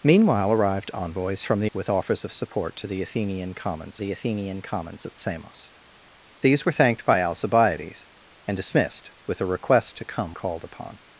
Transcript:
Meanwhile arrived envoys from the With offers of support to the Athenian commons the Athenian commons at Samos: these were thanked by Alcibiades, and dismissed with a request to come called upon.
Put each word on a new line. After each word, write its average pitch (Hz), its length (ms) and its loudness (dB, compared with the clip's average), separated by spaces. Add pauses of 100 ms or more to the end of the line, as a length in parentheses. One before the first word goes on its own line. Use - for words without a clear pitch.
Meanwhile 143 480 6
arrived 98 420 2
envoys 92 500 -4
from 107 160 0
the 107 140 0
With 92 160 -4
offers 98 360 0
of 95 80 -8
support - 440 -4
to - 100 -10
the 95 140 -4
Athenian 92 540 -4
commons 82 460 -8
the 101 140 -4
Athenian 98 520 -4
commons 87 440 -8
at - 120 -12
Samos: - 540 -8 (680)
these 139 240 4
were 160 60 2
thanked 120 320 4
by 98 180 4
Alcibiades, 87 840 2 (380)
and 101 100 -2
dismissed - 560 0 (140)
with 95 140 -4
a 95 60 0
request 92 520 2
to - 60 -10
come 87 320 -6
called 85 320 -6
upon. - 380 -14 (180)